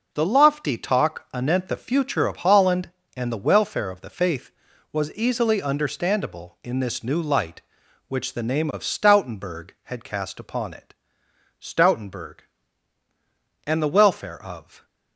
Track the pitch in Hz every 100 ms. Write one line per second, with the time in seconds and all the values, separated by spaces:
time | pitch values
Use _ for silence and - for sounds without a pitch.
0 | _ - 165 262 294 294 - 113 - 127
1 | 156 - _ 127 131 185 185 - - 262
2 | 262 170 117 - 180 202 185 180 175 _
3 | _ - 120 113 117 202 208 127 101 92
4 | 95 - 180 139 - _ _ _ _ 151
5 | 151 202 233 233 226 220 143 143 143 -
6 | 175 208 135 90 90 _ 123 131 127 -
7 | 117 160 156 135 85 - _ _ _ _
8 | _ 131 - - 113 139 160 - - -
9 | 208 208 131 104 95 82 87 _ - 123
10 | - 101 95 - - 123 104 - _ -
11 | _ _ _ _ _ _ - - 175 131
12 | 101 95 78 - _ _ _ _ _ _
13 | _ _ _ _ _ _ - 160 151 175
14 | 208 - 90 82 95 85 - - _ _
15 | _